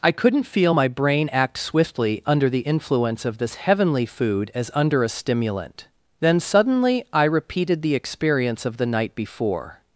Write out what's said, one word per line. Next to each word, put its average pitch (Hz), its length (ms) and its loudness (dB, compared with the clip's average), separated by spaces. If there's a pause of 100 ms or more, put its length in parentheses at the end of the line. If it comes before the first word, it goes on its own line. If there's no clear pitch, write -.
I 170 80 4
couldn't 254 320 2
feel 175 300 2
my 143 160 4
brain 143 460 0
act 131 240 -2
swiftly 120 680 0
under 143 260 2
the 127 80 -2
influence 120 680 -2
of 113 140 -4
this 117 160 -4
heavenly 175 500 2
food 104 480 -2
as 123 220 -4
under 147 280 2
a 113 60 0
stimulant. 110 800 -4 (320)
Then 165 200 4
suddenly 254 720 2
I 151 120 2
repeated 160 580 0
the 151 140 0
experience 127 720 -2
of 113 120 -4
the 123 80 0
night 113 300 -2
before. 101 680 -6 (140)